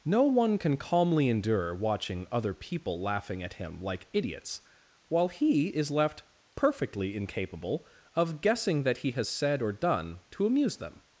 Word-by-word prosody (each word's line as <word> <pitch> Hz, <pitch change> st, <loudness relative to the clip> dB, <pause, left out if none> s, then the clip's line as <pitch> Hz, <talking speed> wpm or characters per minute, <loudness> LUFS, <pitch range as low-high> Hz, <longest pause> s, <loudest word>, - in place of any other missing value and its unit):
No 210 Hz, -, +5 dB
one 240 Hz, -6 st, +5 dB
can 160 Hz, -8 st, +1 dB
calmly 160 Hz, -3 st, +3 dB
endure 105 Hz, -6 st, +1 dB
watching 100 Hz, -3 st, -2 dB
other 115 Hz, -4 st, 0 dB
people 165 Hz, -, -5 dB
laughing 100 Hz, -1 st, -3 dB
at 90 Hz, -, -8 dB
him 90 Hz, -1 st, -10 dB
like 95 Hz, -1 st, -6 dB
idiots, 210 Hz, +4 st, -3 dB, 0.5 s
while 170 Hz, +1 st, +3 dB
he 295 Hz, +10 st, +3 dB
is 150 Hz, -1 st, 0 dB
left 150 Hz, +1 st, +1 dB, 0.3 s
perfectly 110 Hz, -, 0 dB
incapable 95 Hz, -4 st, -5 dB, 0.3 s
of 165 Hz, -2 st, +1 dB
guessing 210 Hz, -8 st, +2 dB
that 125 Hz, -2 st, +1 dB
he 135 Hz, -, -1 dB
has 120 Hz, -4 st, -2 dB
said 145 Hz, -2 st, +1 dB
or 110 Hz, -2 st, 0 dB
done 95 Hz, -, -1 dB
to 200 Hz, -, 0 dB
amuse 270 Hz, +6 st, +3 dB
them. -, -, -12 dB
140 Hz, 160 wpm, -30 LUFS, -, 0.5 s, No